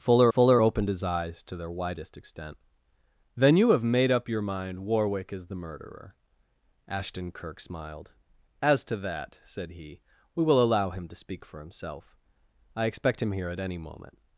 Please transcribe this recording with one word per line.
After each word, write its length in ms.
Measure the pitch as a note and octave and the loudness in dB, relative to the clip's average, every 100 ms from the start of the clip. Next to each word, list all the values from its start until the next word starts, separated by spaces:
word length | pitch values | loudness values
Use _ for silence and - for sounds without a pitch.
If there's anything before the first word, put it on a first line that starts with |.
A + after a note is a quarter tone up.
Fuller 320 | - A#2+ A#2+ | 6 8 8
fuller 300 | B2+ B2 A#2+ | 6 6 6
opened 280 | A2+ G#2+ G2+ | 6 2 -2
his 140 | F#2 | -2
eyes 400 | F#2 F2 E2+ E2+ | -2 -2 -4 -10
to 120 | - F2+ | -12 -10
their 140 | E2+ | -8
widest 440 | F2 F2+ E2+ D#2+ | -6 -6 -6 -12
extent. 440 | - - - D#2 D#2+ _ _ _ _ _ _ _ | -16 -18 -14 -14 -14 _ _ _ _ _ _ _
"Then 220 | - C3+ E3+ | 4 6 8
you 140 | A#3 | 6
have 120 | D3+ | 4
made 280 | A#2 B2 C3 | 4 2 4
up 180 | B2 - | 2 0
your 140 | A2 | -4
mind 380 | G2+ F#2+ F#2+ F#2 | -2 -4 -6 -8
Warwick 520 | G2 A2 G#2+ G2 F#2 | -2 0 2 -2 -6
is 140 | F#2+ F2 | -10 -8
the 80 | |
murderer." 600 | F#2 E2 D#2 - - F2 _ _ _ _ _ _ _ _ | -10 -10 -12 -14 -16 -18 _ _ _ _ _ _ _ _
Ashton 440 | G2 F#2 F#2 F2+ | -6 -6 -8 -10
Kirk 280 | - E2 D#2 | -10 -14 -14
smiled. 520 | - F2 D2+ D2+ - _ _ _ _ _ | -12 -10 -10 -14 -16 _ _ _ _ _
"As 240 | C#3+ C#3+ | 2 2
to 120 | - G#2+ | 0 -6
that," 420 | F#2+ D#2+ C2+ - | -4 -6 -10 -16
said 280 | - - E2+ | -14 -12 -10
he, 320 | F2+ D2+ C#2+ _ _ _ | -12 -16 -18 _ _ _
"we 100 | - | -2
will 180 | D#3+ C3+ | 4 4
allow 280 | A#2+ A2 F#2+ | 4 2 0
him 180 | F2 E2+ | -6 -10
to 60 | |
speak 320 | F2+ - F2+ - | -14 -12 -12 -12
for 140 | D#2 | -16
himself. 540 | D#2 - F2 D2 _ _ _ _ _ _ _ - | -14 -12 -12 -12 _ _ _ _ _ _ _ -4
I 80 | |
expect 380 | A2+ - C3 A#2 | -4 0 -2 0
him 100 | A2 | -4
here 160 | G2 F2 | -2 -4
at 100 | F2 | -6
any 200 | F#2+ F2 | -6 -6
moment." 400 | D#2 - - _ _ | -10 -14 -18 _ _